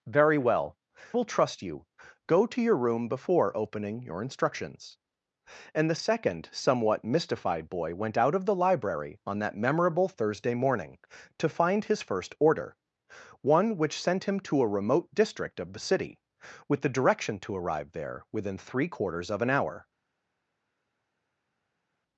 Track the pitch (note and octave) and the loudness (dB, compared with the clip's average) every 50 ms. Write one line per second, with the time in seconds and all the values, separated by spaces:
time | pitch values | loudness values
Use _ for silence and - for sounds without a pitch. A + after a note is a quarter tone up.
0 | _ A#2+ G#2+ C#3+ D3 D#3 D#3 D3 B2 A#2+ G#2 E2+ D2 D2+ - _ _ _ _ - | _ 2 4 6 6 6 6 4 4 4 4 4 0 -2 -8 _ _ _ _ -20
1 | - - - A#3+ A#3+ - - - D#3 C3+ - - G2+ F2 D2+ C#2 - _ _ - | -16 -4 -2 -2 -2 0 2 2 2 2 0 -10 -10 -10 -10 -10 -12 _ _ -20
2 | - - - _ _ - D#3 F3+ A#3 A#3 - B3+ A3+ A#3 G#3 C#3 A#2+ A#2+ A#2 A#2 | -20 -20 -20 _ _ 2 4 4 4 2 0 -2 2 2 2 2 2 0 0 0
3 | A#2+ A2+ C3 C3 - - F3+ D#3+ A2 G2 - - A2 - - G#2+ G#2 G2+ G#2+ A#2+ | -2 -4 -6 -6 -2 2 2 4 2 2 0 -2 -4 -4 -4 -6 -6 -6 -6 -8
4 | B2+ A#2+ D#2+ F2+ A2+ C#3 - - E3 D3 - - - D2 - - - - - _ | -10 -10 -8 -6 -8 -8 -2 -2 -2 -2 -2 -6 -10 -10 -12 -18 -20 -20 -20 _
5 | _ _ _ _ _ _ _ _ _ - - - - - _ D#3 D#3 D#3+ E3 - | _ _ _ _ _ _ _ _ _ -20 -20 -20 -20 -4 _ 0 2 2 0 0
6 | - - A3 A3+ - G#2+ F2 E2 D2+ - - - - D3 C3 B2 A2+ G#2+ G#2+ - | 0 -2 -2 0 0 -2 -2 -2 -12 -14 -14 0 2 2 2 4 2 2 0 0
7 | - G#2+ B2+ F3 - - B2 - - G2 E2+ E2 D#2+ D#2 F#2 F2 E2 D#2+ E2+ F2+ | -2 -2 -2 -2 0 -2 -8 -4 -2 -4 -4 -4 -6 -6 -6 -4 -4 -4 -4 -4
8 | G#2+ A2 G#2+ A#2+ A#2 C#3 E3 G3 F#3+ G#3 G3+ F3+ F3 F#3 F#3+ D3 - G2 E2+ D2 | -4 -2 2 2 2 4 2 0 0 0 0 2 2 2 2 2 0 -4 -4 -4
9 | D2 D2 - _ _ G2 G2+ G#2 G#2 G2 - G2 A2 B2+ D3 E3 F3 F3+ D#3+ F3 | -6 -8 -12 _ _ -6 -4 -2 -4 -4 -4 0 0 2 2 4 2 2 2 2
10 | F#3 F#3 - - A2+ G#2 G#2 - - B2 A#2+ A#2+ C3 C3+ B2+ G#2 D#2+ C#2 C2+ _ | 0 0 0 -2 -2 -2 -2 -2 -2 -2 -2 0 0 0 0 0 -4 -10 -14 _
11 | _ _ - - - _ _ - - D#3 - - E3+ F3 G3 A3 G#3 - G#3+ G3+ | _ _ -20 -20 -20 _ _ -2 -2 -2 2 2 2 2 2 0 0 0 -2 -2
12 | - - G2+ F#2 F2+ - - _ D3 D#3 D3+ - D2 - - _ _ _ _ _ | 0 -4 -4 -4 -4 -8 0 _ 6 6 6 4 -2 -10 -14 _ _ _ _ _
13 | _ _ - - - - - _ - B2 D3+ E3+ G3+ A3+ A3 D#3+ D#3 D3 - - | _ _ -20 -20 -20 -20 -20 _ 2 4 4 4 4 2 0 0 -2 -2 -2 -2
14 | - F3 F3+ F#3+ - - G3 G3 - - D#3+ C#3 B2 G#2+ G2+ G2+ G2 G#2+ C3 F3 | -2 0 0 0 0 -2 -4 -4 -2 0 2 2 2 2 0 0 2 2 2 2
15 | - _ - - A3 G#3+ - - F2 E2+ _ - F2+ E2+ G2+ A2 - - F#3+ F3+ | 2 _ 0 0 0 0 0 -8 -8 -8 _ -10 -10 -10 -10 -12 -2 0 0 0
16 | F2 C#2 G1+ _ _ _ _ _ - - - - - - D3 C#3 - C#3+ A#2+ C3 | 0 -6 -10 _ _ _ _ _ -20 -20 -20 -20 -4 -2 -2 0 0 -2 0 2
17 | B2+ F3 G#3+ - - - A2 G2 - - G2+ F#2 F2 F2 D#2+ D2+ D2 C#2+ - E2+ | 2 2 2 2 -2 -6 -6 -6 -8 -8 -6 -4 -4 -4 -4 -4 -6 -8 -10 -10
18 | D2 C2 B1+ - - _ - A2 F#2 G2+ F#2+ F#2+ - - - B2+ D3 F3+ - - | -8 -8 -10 -12 -14 _ -8 -6 -6 -6 -8 -8 -12 -6 -4 -4 -4 -4 -4 -4
19 | G#2+ F2+ E2 E2+ F2 F2 G#2 G2+ A#2+ B2 C3+ C#3 G2+ D2 - G#2 - _ _ _ | -4 -4 -4 -6 -6 -4 -4 -2 0 0 0 0 0 -2 -6 -10 -18 _ _ _
20 | _ _ _ _ _ _ _ _ _ _ _ _ _ _ _ _ _ _ _ _ | _ _ _ _ _ _ _ _ _ _ _ _ _ _ _ _ _ _ _ _
21 | _ _ _ _ _ _ _ _ _ _ _ _ _ _ _ _ _ _ _ _ | _ _ _ _ _ _ _ _ _ _ _ _ _ _ _ _ _ _ _ _
22 | _ _ _ | _ _ _